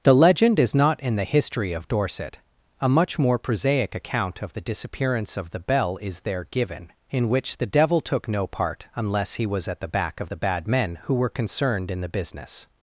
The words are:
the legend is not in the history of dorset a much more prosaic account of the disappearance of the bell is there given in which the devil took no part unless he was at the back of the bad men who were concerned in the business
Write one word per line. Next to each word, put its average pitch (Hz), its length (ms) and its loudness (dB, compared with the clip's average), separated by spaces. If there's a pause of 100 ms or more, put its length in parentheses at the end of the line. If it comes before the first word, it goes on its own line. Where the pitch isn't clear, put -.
the 131 120 8
legend 180 420 6
is 127 160 4
not 143 260 4
in 123 160 -2
the 101 160 -2
history 113 420 0
of 80 140 -6
dorset 101 520 -4 (400)
a 131 100 0
much 156 300 2
more 123 180 4
prosaic 127 560 0
account - 480 -4
of 95 120 -8
the - 140 -8
disappearance 120 720 -2
of 85 140 -8
the 92 80 -8
bell 95 380 0
is 95 240 -8
there 92 240 -4
given 113 460 -4 (200)
in 120 180 0
which 127 280 0
the 123 100 -4
devil 151 340 4
took - 260 -4
no 101 200 -2
part - 480 -4
unless 104 400 -2
he 117 100 -2
was 101 220 -2
at 92 120 -6
the 82 120 -6
back 87 280 -2
of 95 120 -6
the 90 80 -8
bad 90 320 -2
men 104 340 -2
who 135 120 -2
were 123 140 0
concerned 104 600 -2
in 92 80 -4
the 90 100 -4
business - 600 -6 (240)